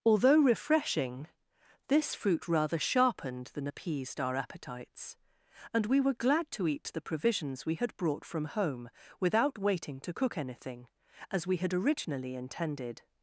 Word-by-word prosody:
Although 240 +7 +7
refreshing, 235 - +2 0.6
this 295 +2 +3
fruit 180 -5 0
rather 160 -1 +2
sharpened 145 - +1
than 145 -1 -5
appeased 145 -2 -5
our 130 0 -1
appetites, 125 -1 -8 0.6
and 225 -2 +2
we 265 +4 +5
were 275 0 +3
glad 290 +7 +2
to 180 -7 0
eat 145 - -4
the 160 - -4
provisions 155 - -1
we 160 - 0
had 240 +6 -3
brought 155 -5 -1
from 160 -3 -4
home, 145 - -3 0.3
without 225 +8 +3
waiting 185 -9 -1
to 175 - -6
cook 255 0 -1
anything, 125 -3 -7 0.4
as 185 -3 -1
we 185 0 +1
had 185 +1 -2
originally 160 - -1
intended. 130 -1 -6
165 Hz, 150 wpm, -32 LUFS, -, 0.6 s, Although